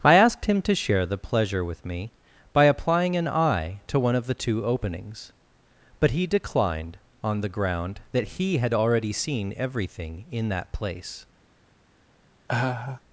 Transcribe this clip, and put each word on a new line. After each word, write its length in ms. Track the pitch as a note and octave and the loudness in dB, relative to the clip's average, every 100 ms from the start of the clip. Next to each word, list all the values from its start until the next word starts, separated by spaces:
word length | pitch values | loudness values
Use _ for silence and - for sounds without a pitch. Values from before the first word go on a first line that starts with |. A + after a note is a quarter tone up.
I 120 | C#3+ | 8
asked 300 | F3 A#3 - | 8 6 2
him 160 | - G2+ | 0 0
to 100 | - | 2
share 320 | G2 - G2 | 0 2 2
the 120 | F2+ G2 | 2 -4
pleasure 460 | - A#2 G#2 G2 | 0 0 2 0
with 220 | F2 E2 | -4 -6
me 260 | F#2 F2 G#2+ _ _ - - | -8 -8 -8 _ _ -20 -2
by 120 | D3 | 4
applying 500 | D3 C#3 - E3+ F3+ | 4 4 0 0 2
an 120 | F3+ E3 | 0 0
eye 540 | D#3 D#3+ F#2+ D#2+ G2 - | 0 2 2 -2 -8 -2
to 120 | C#3 | 0
one 160 | B2 B2 | 2 0
of 100 | A#2+ | 0
the 80 | |
two 300 | B2+ - A2 | -4 -2 -2
openings, 680 | A2 B2 G2+ E2+ G2+ A2 - _ _ _ _ _ _ - | 0 -2 -4 -6 -10 -14 -18 _ _ _ _ _ _ 0
but 120 | D3+ | 0
he 140 | C#3 F3+ | 2 0
declined 720 | G3+ - C#3 F#2+ D#2+ D#2+ F2 _ _ | 0 0 0 2 0 -8 -14 _ _
on 200 | A2 G#2 | -4 -2
the 80 | G2+ | -4
ground 500 | F#2+ F#2+ F2 F2 G2+ - | -2 -2 0 -4 -8 -4
that 160 | B2 G#2+ | -4 -2
he 300 | - F#3 D#3+ | -4 0 0
had 140 | A#2+ | 2
already 400 | A2 A2+ A#2 A2 | 2 2 2 0
seen 420 | G#2 - C3 G2 - | -4 -4 -2 -4 -4
everything 680 | C3 C3 F#2 - D#2+ E2 A2 | -4 -2 -4 -6 -10 -10 -8
in 180 | A#2 A2 | -4 -2
that 240 | F2+ - | -2 -4
place. 540 | - G#2 F2 - - - _ _ _ _ _ _ _ _ _ _ _ _ B2 B2+ A#2+ B2+ C3 _ | -6 -4 -6 -12 -16 -20 _ _ _ _ _ _ _ _ _ _ _ _ -2 0 -2 -8 -12 _